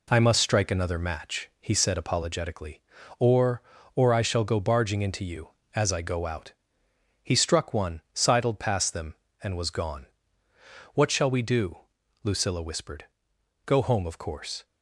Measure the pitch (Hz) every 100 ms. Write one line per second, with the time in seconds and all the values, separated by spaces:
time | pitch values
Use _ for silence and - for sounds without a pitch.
0 | - 120 117 113 - 104 98 95 90 85
1 | 87 80 - - - _ - 104 - 87
2 | - 87 82 87 85 - 78 - _ -
3 | - - 123 123 127 120 _ - - -
4 | 127 117 113 117 104 110 95 117 110 104
5 | 101 - 92 78 78 _ _ - 104 87
6 | 85 85 85 80 - _ _ _ _ _
7 | _ _ - 127 - 170 - 110 90 82
8 | _ - - 120 117 104 - 98 - 87
9 | 80 - _ _ 104 87 85 - 80 69
10 | 65 _ _ _ _ _ - - - -
11 | 147 - 139 127 113 123 92 - _ _
12 | _ _ 107 95 101 87 80 80 - 73
13 | - _ _ _ _ _ - 139 117 113
14 | 85 - - 76 - - - _